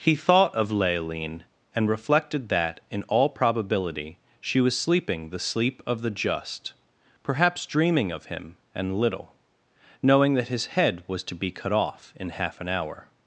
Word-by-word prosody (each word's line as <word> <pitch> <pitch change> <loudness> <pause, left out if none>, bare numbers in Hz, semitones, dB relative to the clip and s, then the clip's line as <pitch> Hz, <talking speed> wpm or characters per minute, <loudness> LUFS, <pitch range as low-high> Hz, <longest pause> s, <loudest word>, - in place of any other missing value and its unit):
He 160 -1 +5
thought 180 +5 +5
of 110 -1 0
Leoline, 80 -5 -1 0.3
and 110 -2 +2
reflected 145 +4 +1
that 80 -1 0
in 100 0 -5
all 140 - +3
probability 95 - -1 0.2
she 130 - 0
was 125 -1 +3
sleeping 125 - 0
the 90 - -7
sleep 115 +8 -1
of 120 -2 -2
the 115 - -1
just 105 -2 -4 0.5
perhaps 175 +6 +1
dreaming 155 - +2
of 80 - -8
him, 80 +3 -10 0.2
and 95 +1 -3
little 115 +1 -2 0.7
knowing 135 +1 +6
that 125 -2 0
his 120 -2 -2
head 130 - +1
was 95 -1 -4
to 90 - -7
be 90 +1 -3
cut - - -4
off - - -2
in - - -8
half - - -5
an 90 - -8
hour. 90 -4 -4
110 Hz, 165 wpm, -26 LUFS, 90-135 Hz, 0.7 s, knowing